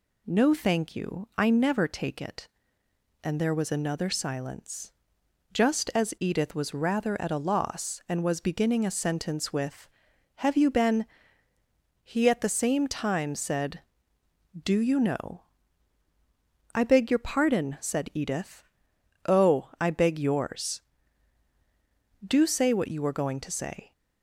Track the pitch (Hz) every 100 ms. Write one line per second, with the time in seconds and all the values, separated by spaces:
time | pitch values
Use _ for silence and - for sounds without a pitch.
0 | _ _ - 175 277 302 202 170 160 -
1 | - - 202 - 214 233 262 262 160 -
2 | 135 131 - - - _ _ _ _ _
3 | _ _ 160 151 160 156 151 147 147 147
4 | 185 - 147 131 131 131 - - - _
5 | _ _ _ _ _ - 240 311 - 226
6 | 214 - 180 170 151 151 143 143 165 208
7 | 220 202 170 151 156 196 - 175 - -
8 | - 175 170 170 185 165 220 233 208 -
9 | 170 165 - 156 - 147 139 - - _
10 | _ _ _ - 277 285 294 240 226 220
11 | 220 _ _ _ _ _ _ _ _ _
12 | _ 233 233 233 208 - 240 277 277 -
13 | 214 180 147 143 - 143 143 170 _ _
14 | _ _ _ _ _ 175 - 202 233 277
15 | 220 135 - 180 _ _ _ _ _ _
16 | _ _ _ _ _ _ _ 226 233 262
17 | 226 240 - 269 311 220 139 143 - 160
18 | - 156 143 139 196 - _ _ _ _
19 | _ _ - 185 190 135 - - 170 165
20 | 170 156 143 143 127 - - - _ _
21 | _ _ _ _ _ _ _ _ _ _
22 | _ _ 196 277 320 - 254 220 - 156
23 | 143 143 139 135 - - 143 - - _
24 | _ _